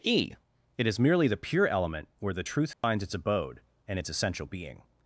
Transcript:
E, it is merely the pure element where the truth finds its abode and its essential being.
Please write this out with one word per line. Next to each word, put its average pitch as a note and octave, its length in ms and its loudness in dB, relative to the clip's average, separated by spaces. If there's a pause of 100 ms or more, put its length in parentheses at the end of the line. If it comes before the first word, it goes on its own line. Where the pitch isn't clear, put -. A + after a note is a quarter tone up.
E, A3 300 2 (440)
it A#2 100 2
is G2+ 100 2
merely D3+ 300 6
the G#2+ 100 2
pure F#3 300 0
element D#2+ 400 -2 (120)
where G2 140 -2
the F2 100 -4
truth D3 300 -2
finds A2 320 -2
its G2 140 -6
abode E2 460 -2 (260)
and F#2+ 100 -4
its E2+ 140 -4
essential F2 360 -4
being. D2+ 360 -12 (220)